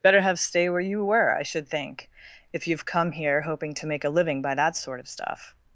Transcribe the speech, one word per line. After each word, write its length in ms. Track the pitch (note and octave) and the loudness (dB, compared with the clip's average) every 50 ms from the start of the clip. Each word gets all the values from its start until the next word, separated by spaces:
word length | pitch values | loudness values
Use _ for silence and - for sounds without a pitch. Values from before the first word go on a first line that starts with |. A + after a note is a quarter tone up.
| - | 6
"Better 180 | F#3+ F#3+ G3 | 6 6 6
have 180 | F#3 G3 F3+ E3+ | 4 4 0 0
stay 300 | - - - F3 F3 F3+ | -4 0 2 2 2 2
where 120 | F3 F3 | 2 0
you 240 | F#3 G3 G3+ G#3+ G3+ | 0 -2 -2 -2 2
were, 300 | G3 G#3+ A#3 F#3+ B2 - | 2 4 4 4 4 2
I 80 | D3+ D3 | 0 -2
should 240 | - - E3 C#3+ | -4 -4 -6 -4
think, 420 | - - D3 C#3 C#3+ - - - - - - - - - - _ _ - | -4 -4 -4 -4 -6 -12 -16 -18 -20 -20 -20 -20 -20 -20 -20 _ _ -8
if 140 | D#3+ - | -6 -2
you've 180 | E3+ E3 D3+ - | -2 -4 -4 -4
come 260 | - - F3 E3+ E3+ | -2 0 0 0 0
here 300 | D3 E3 D#3 D3 C#3+ D3 | -2 -2 0 0 0 0
hoping 320 | D3+ E3 D#3 D3+ D#3+ D3+ D3 | 0 -2 -4 -4 -6 -8 -8
to 120 | - - | -6 -4
make 160 | D#3 D3+ C#3+ - | -4 -4 -2 -2
a 60 | D3 | 0
living 320 | D3 F3 F3 D#3+ C#3+ C3+ | 2 2 2 2 0 -2
by 140 | C3+ C#3 C3+ | -2 -2 2
that 200 | C#3 D3 E3 E3 | 2 2 2 0
sort 240 | - - C3+ C3 B2 | -2 -8 -8 -10 -10
of 80 | B2+ | -12
stuff." 480 | - - - - - - - - - - _ _ _ _ | -14 -12 -8 -8 -8 -8 -10 -14 -20 -20 _ _ _ _